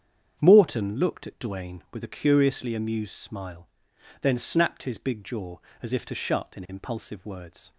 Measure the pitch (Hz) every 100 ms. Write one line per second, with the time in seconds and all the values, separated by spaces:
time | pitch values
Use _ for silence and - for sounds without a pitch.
0 | _ _ _ _ 156 208 170 117 101 110
1 | 170 - 113 _ 110 95 90 90 _ 113
2 | - - 147 143 139 131 123 113 110 113
3 | 107 - - 104 92 87 - _ _ _
4 | - - 139 123 - 160 170 - 135 113
5 | 135 113 101 113 90 87 _ _ 113 131
6 | - - - 139 - - 90 95 - 113
7 | - 101 104 92 87 - -